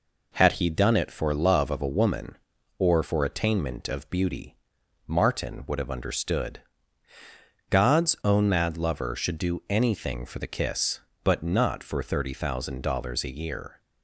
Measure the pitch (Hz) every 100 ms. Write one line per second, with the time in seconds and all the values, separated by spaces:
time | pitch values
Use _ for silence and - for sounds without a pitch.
0 | _ _ _ - 92 - 87 80 104 110
1 | 73 - 76 73 87 85 69 71 71 76
2 | 110 57 - - _ _ _ _ 92 82
3 | 76 78 71 - 110 107 71 60 - 69
4 | - 90 92 64 - _ _ _ _ _
5 | - 82 113 - 60 55 69 69 65 64
6 | - - - 80 57 - _ _ _ _
7 | _ - - - _ _ _ 95 110 156
8 | 170 - 104 104 104 90 85 80 82 78
9 | 62 60 - 80 87 87 - 104 123 104
10 | 71 60 62 - - - 64 - - -
11 | _ _ - 87 82 98 120 - - 76
12 | 65 78 69 65 76 65 65 65 69 65
13 | 62 58 69 67 80 67 - - _ _